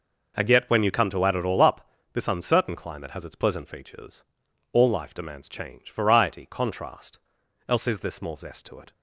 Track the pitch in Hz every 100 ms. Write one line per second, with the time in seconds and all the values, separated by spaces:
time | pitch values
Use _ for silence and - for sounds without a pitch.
0 | _ _ _ - 104 123 - 117 104 104
1 | 104 90 92 92 90 95 151 - _ _
2 | _ 120 113 90 - 170 - 82 85 76
3 | 69 92 82 - 107 87 85 71 67 -
4 | 110 - _ _ _ _ _ 117 123 95
5 | 71 - 80 71 - - 76 62 - -
6 | 104 117 95 - 67 - 120 - 67 58
7 | - - _ _ _ _ - 120 - 104
8 | 95 - 92 78 80 - - 65 - _